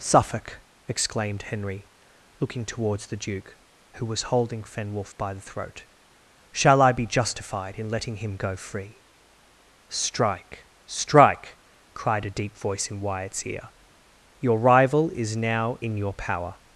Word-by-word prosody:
"Suffolk," -, -, +3 dB, 0.3 s
exclaimed 105 Hz, -2 st, -1 dB
Henry, 100 Hz, -2 st, -7 dB, 0.5 s
looking 125 Hz, -3 st, -4 dB
towards 105 Hz, -1 st, -3 dB
the 115 Hz, -, -8 dB
duke, 100 Hz, -2 st, -8 dB, 0.4 s
who -, -, -5 dB
was 110 Hz, -2 st, -2 dB
holding 120 Hz, -3 st, 0 dB
Fenwolf 105 Hz, -2 st, -8 dB
by 100 Hz, -2 st, -5 dB
the 95 Hz, -, -11 dB
throat, -, -, -11 dB, 0.7 s
"shall 135 Hz, -1 st, +7 dB
I 130 Hz, -1 st, +9 dB
be 125 Hz, -1 st, -2 dB
justified 95 Hz, -1 st, -2 dB
in 110 Hz, -1 st, -7 dB
letting 115 Hz, 0 st, -4 dB
him 100 Hz, -2 st, -7 dB
go 95 Hz, -2 st, -4 dB
free? 100 Hz, +2 st, -11 dB, 0.9 s
"Strike! -, -, -1 dB, 0.2 s
strike!" -, -, +6 dB, 0.4 s
cried 105 Hz, -1 st, -1 dB
a 100 Hz, -, -5 dB
deep 105 Hz, +2 st, -7 dB
voice 100 Hz, 0 st, -2 dB
in 100 Hz, -2 st, -9 dB
Wyat's 95 Hz, -1 st, -4 dB
ear; -, -, -8 dB, 0.7 s
"your 115 Hz, -3 st, +3 dB
rival 130 Hz, +6 st, +7 dB
is 110 Hz, -2 st, -4 dB
now 115 Hz, +1 st, 0 dB
in 115 Hz, -2 st, -4 dB
your 100 Hz, -1 st, -3 dB
power." 85 Hz, -1 st, -5 dB
110 Hz, 140 wpm, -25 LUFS, 100-115 Hz, 0.9 s, I